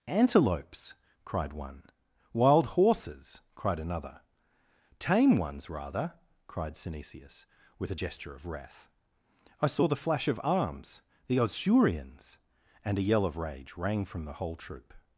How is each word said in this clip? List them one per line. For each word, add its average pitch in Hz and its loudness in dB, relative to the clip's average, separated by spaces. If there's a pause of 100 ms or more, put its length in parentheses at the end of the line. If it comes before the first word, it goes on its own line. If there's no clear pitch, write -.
'Antelopes!' 143 4 (300)
cried 76 -4
one. 69 -12 (500)
'Wild 135 6
horses!' 180 0 (140)
cried 90 -2
another. 80 -8 (800)
'Tame 226 4
ones, 73 -4
rather!' 82 -6 (320)
cried 78 -8
Synesius, 76 -12 (340)
with 92 -6
a 95 -4
gesture 78 -8
of 76 -14
wrath. 71 -10 (720)
'I 151 2
saw - 2
the 147 2
flash 156 -2
of 123 0
arms!' 127 -2 (260)
'The 127 2
Ausurians!' 113 2 (440)
And 101 0
a 101 0
yell 104 4
of 80 -2
rage 71 -8
rang 98 -2
from 85 -8
the 73 -10
whole 82 -6
troop. - -14 (240)